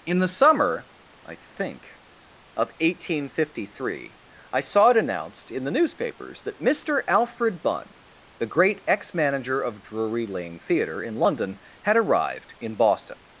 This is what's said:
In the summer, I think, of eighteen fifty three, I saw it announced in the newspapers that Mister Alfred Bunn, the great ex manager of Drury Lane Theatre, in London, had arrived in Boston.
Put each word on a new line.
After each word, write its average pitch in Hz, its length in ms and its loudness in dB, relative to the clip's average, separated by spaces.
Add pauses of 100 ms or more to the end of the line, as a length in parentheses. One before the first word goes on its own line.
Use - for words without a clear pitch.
In 175 140 0
the 185 100 2
summer, 151 600 4 (340)
I 82 120 -14
think, - 640 -12 (560)
of 117 220 0
eighteen 160 500 -2
fifty 127 400 -4
three, 80 480 -8 (340)
I - 80 2
saw 202 300 6
it 240 80 6
announced 95 540 -2
in 131 120 -6
the 139 80 -4
newspapers 127 720 -4
that - 160 -8
Mister 285 480 0
Alfred 220 540 0
Bunn, - 320 -2 (460)
the 117 80 -2
great 190 400 2
ex 202 260 -2
manager 139 480 -2
of 107 220 -6
Drury 110 420 -4
Lane 87 320 -8
Theatre, 98 460 -2
in 113 100 -8
London, 113 460 0 (240)
had 214 140 2
arrived 82 600 0
in 110 140 -8
Boston. 104 460 2 (220)